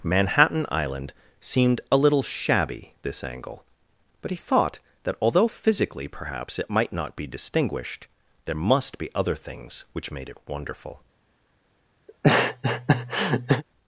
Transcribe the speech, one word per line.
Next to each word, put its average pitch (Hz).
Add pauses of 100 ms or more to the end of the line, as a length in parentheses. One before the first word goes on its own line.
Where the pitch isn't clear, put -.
Manhattan 98
Island 67 (280)
seemed 123 (100)
a 135
little 143
shabby 69
this 71
angle 60 (560)
but -
he 180
thought - (240)
that -
although 151
physically, 98
perhaps, 71
it -
might 107
not 82
be 76
distinguished, 69 (360)
there 80
must 110
be 78
other 92
things -
which -
made 67
it -
wonderful. 71 (2750)